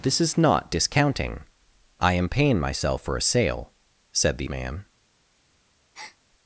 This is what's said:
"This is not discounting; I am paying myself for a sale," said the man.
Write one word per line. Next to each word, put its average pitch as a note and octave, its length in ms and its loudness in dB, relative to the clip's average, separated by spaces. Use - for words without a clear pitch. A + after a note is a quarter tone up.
"This - 160 0
is E3 160 0
not C#3 360 2
discounting; E2+ 680 0
I F2+ 140 2
am F2+ 140 2
paying C3+ 320 2
myself C2+ 440 -2
for C2+ 140 -4
a A#1+ 40 -4
sale," C#2+ 500 0
said C2 280 0
the C2+ 100 -4
man. C2+ 360 -8